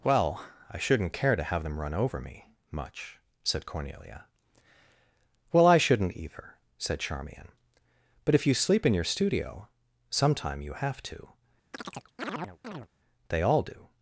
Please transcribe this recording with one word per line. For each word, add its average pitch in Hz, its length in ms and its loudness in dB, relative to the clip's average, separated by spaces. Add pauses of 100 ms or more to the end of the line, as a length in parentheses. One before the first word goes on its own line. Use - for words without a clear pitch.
"Well, 104 400 2 (260)
I - 80 -12
shouldn't 107 360 2
care 135 220 2
to 80 80 -4
have 82 200 -2
them 76 160 -4
run 76 140 -4
over 98 260 -2
me, 67 300 -14 (220)
much," - 480 -10 (240)
said - 240 -4
Cornelia. - 580 -10 (1300)
"Well, 170 140 8
I 175 100 10
shouldn't 104 400 2
either," - 380 -14 (220)
said - 220 -4
Charmian, - 500 -8 (760)
"but 147 80 6
if 151 140 4
you 139 60 6
sleep - 320 2
in 117 100 6
your 85 80 0
studio, 95 640 -4 (420)
sometime 101 520 0
you 71 120 -8
have - 300 -6
to. - 300 -14 (2000)
They 82 140 0
all 127 200 2
do. - 260 -14 (120)